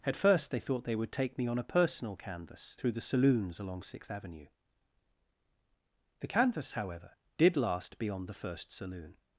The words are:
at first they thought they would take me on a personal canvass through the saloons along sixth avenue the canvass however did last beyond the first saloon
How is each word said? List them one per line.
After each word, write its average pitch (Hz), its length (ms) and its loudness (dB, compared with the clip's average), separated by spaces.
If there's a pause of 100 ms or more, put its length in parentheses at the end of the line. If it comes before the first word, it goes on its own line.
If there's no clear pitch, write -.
at 135 120 -2
first - 360 4
they 120 100 -2
thought 123 260 -2
they 117 100 0
would 110 160 -2
take - 260 -2
me 123 100 0
on 120 120 0
a 120 40 -4
personal 160 520 2
canvass - 600 -12
through 120 160 0
the 110 80 -2
saloons 123 580 4
along 92 240 -6
sixth - 300 -12
avenue 90 360 -10 (1700)
the 143 80 -6
canvass 226 460 2
however 90 380 -4 (260)
did 175 180 6
last 95 440 0
beyond 98 280 -2
the 98 60 -10
first - 380 -8
saloon 90 460 -10 (220)